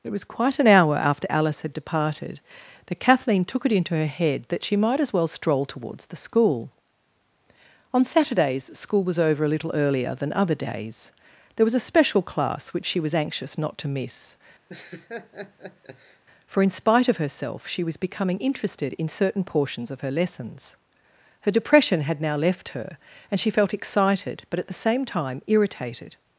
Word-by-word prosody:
It - - -9
was 200 - -5
quite 265 +5 -1
an 280 -6 +5
hour 175 -8 +8
after 145 0 0
Alice 155 -1 0
had 155 -2 -7
departed 155 0 -4 0.5
that - - -7
Kathleen 250 -7 +4
took 255 +6 -5
it 270 - +3
into 180 -4 +1
her 155 -1 +1
head 150 -3 -1
that - - -4
she 205 - 0
might 225 +7 +2
as 285 -7 -1
well 170 -3 +2
stroll 150 -3 0
towards 130 -4 -12
the - - -13
school. 230 +8 +1 1.2
On 255 0 +5
Saturdays 240 - +1
school 205 -2 0
was 180 -2 -2
over 155 -2 +2
a - - +1
little 155 +2 -2
earlier 140 -4 0
than 140 +3 -5
other 195 -6 +1
days. 110 -4 -9 0.4
There 225 - +5
was 225 +3 +1
a - - +4
special 260 - +4
class - - -4
which 175 - -6
she 180 - 0
was 155 -1 -3
anxious 150 -4 -3
not 155 -1 -4
to - - -5
miss, 140 -2 -8 2.1
for 195 - +2
in 195 - +4
spite 235 +6 +3
of 245 - +3
herself 145 -3 -6
she 180 - -3
was 165 -2 -5
becoming 185 0 -3
interested 210 - -3
in 160 - -4
certain 195 +3 -1
portions 140 -7 -3
of 135 - -10
her 135 -1 -5
lessons. 175 +5 -5 0.7
Her 205 - +1
depression 230 - +5
had 155 +1 -3
now 155 -1 -1
left 175 +5 -1
her, - - -10 0.3
and 200 -2 0
she 220 - +1
felt 210 0 +2
excited, 200 -1 0
but 175 -1 -3
at 180 - -7
the 185 - -8
same 235 +7 0
time 140 - -5
irritated. 200 - -1
175 Hz, 180 wpm, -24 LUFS, 150-210 Hz, 2.1 s, hour